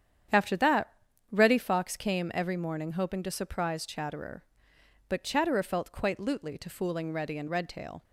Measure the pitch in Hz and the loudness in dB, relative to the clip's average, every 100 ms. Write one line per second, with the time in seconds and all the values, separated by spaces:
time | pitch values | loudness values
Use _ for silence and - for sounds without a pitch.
0 | _ _ _ 208 - 185 294 254 - _ | _ _ _ 4 4 4 6 4 0 _
1 | _ _ _ 196 220 247 - 180 180 - | _ _ _ 6 8 8 4 0 0 -4
2 | 220 185 175 - 175 180 165 156 156 165 | -2 0 0 -2 -2 -2 -2 -4 -4 -2
3 | 185 190 185 - 185 - 170 160 - - | -2 -2 -4 -6 -6 -2 -2 -2 -6 -6
4 | 151 151 - - _ _ _ _ - _ | -6 -6 -10 -12 _ _ _ _ -20 _
5 | _ 185 - 277 330 233 - 180 - - | _ -4 0 0 2 0 0 -4 -4 -2
6 | 202 180 208 285 156 143 175 - 180 165 | -2 0 -2 -4 -6 -10 -12 -6 -4 -2
7 | 160 160 156 151 147 175 170 - - - | -4 -4 -4 -6 -4 -4 -4 -10 -12 -14
8 | _ | _